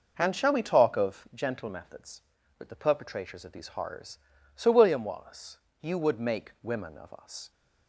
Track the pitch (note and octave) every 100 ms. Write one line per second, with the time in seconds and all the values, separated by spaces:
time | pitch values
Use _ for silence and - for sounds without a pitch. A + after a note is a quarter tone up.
0 | _ - F3 F#3 C#4 C#4 - D3+ A2+ -
1 | G2 - - A#2+ C#3 B2+ A2 F#2 - -
2 | - - _ _ _ _ - A2+ D3+ D3
3 | - G#2 F#2 F2+ A2+ F2 - - E2+ -
4 | - - _ _ _ - A3+ A#3+ G#3 C#3
5 | G#2+ E2+ - - - - _ _ D#3 F3+
6 | D3+ A2+ A#2+ A2 - _ G#2+ A#2 E2+ D#2
7 | - - - - - _ _ _